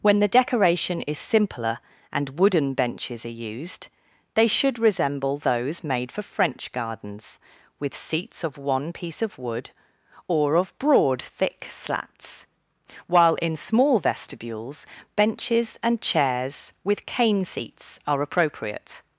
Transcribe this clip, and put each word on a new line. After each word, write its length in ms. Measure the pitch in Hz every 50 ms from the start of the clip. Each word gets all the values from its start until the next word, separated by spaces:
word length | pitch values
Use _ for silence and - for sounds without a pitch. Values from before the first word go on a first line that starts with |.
When 180 | - 208 202 202
the 80 | 208
decoration 720 | 196 - 247 247 - 262 226 202 175 175 180 - - 175 170
is 180 | - - 151 -
simpler 580 | - - - 214 214 - - - 113 113 117 120 _ _ _ _ _ _
and 280 | - 143 143 131 135 156
wooden 340 | 185 208 196 165 143 135 135
benches 500 | 127 127 120 110 - - - 120 113 -
are 140 | 117 117
used, 500 | 113 117 107 107 120 156 175 - - - - _ _ _ _ _ _ _ _ _
they 140 | 214 226
should 320 | 220 - - - 269 233 233
resemble 580 | 226 220 190 - 156 139 143 139 135 135 143
those 460 | 147 - 143 123 120 123 135 165 - -
made 280 | 151 135 123 127 123
for 120 | - - 208
French 480 | - - - 190 151 123 - - -
gardens, 680 | - 127 117 113 113 110 - 104 101 107 - - - _ _ - - _ _ _ _ _
with 160 | 143 139 -
seats 480 | - - - 180 160 185 - - - -
of 140 | 156 135
one 360 | 147 139 139 135 131 139 165 170
piece 280 | - 180 165 160 -
of 160 | 226 208 -
wood, 320 | - 127 120 113 120 139 - _ _ _ _ _ _ _ _ - - _ -
or 260 | 170 156 147 143 151
of 180 | 170 190 - _
broad 460 | _ 254 302 294 214 165 135 127 127
thick 440 | - - _ - 190 - _ _ - -
slats; 760 | - - - - 135 - - - _ _ - - - - - _ _ _ _ _ _ _ _ - - - -
while 300 | - 170 175 170 165 165
in 200 | - - 165 160
small 420 | 151 - - 220 226 269 294 269 196
vestibules, 880 | 147 127 113 - - - - 113 - 117 113 107 113 127 147 - - - - - - _ _
benches 640 | - 208 220 - - - - 233 233 233 226 - -
and 160 | - 233 240 220
chairs 760 | - - - 160 143 131 123 123 127 139 - - - - _ _ _
with 220 | 190 202 - _
cane 360 | - - - 240 226 208 196
seats 600 | 185 - - - 117 - _ - - - - - _
are 160 | 143 147 139
appropriate. 800 | 147 - - 180 165 - - - 113 107 104 - _ - - - _ _ _